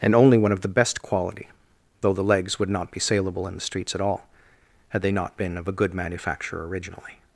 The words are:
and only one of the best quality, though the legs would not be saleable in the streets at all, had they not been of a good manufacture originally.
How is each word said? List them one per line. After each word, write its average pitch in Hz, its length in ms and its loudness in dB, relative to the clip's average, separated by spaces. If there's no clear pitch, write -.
and 107 140 4
only 123 220 10
one 104 140 4
of 101 100 0
the - 60 -4
best 113 340 0
quality, - 460 -4
though 98 120 2
the 95 100 -2
legs 98 360 0
would 98 100 0
not 92 220 -4
be - 80 -10
saleable 95 480 -2
in 90 80 -8
the - 60 -12
streets - 340 -6
at 92 60 -4
all, 98 260 -2
had 104 120 -2
they 98 100 0
not 98 260 -4
been 87 200 -4
of 87 100 -6
a 98 40 -4
good 95 220 0
manufacture 85 720 -6
originally. - 580 -12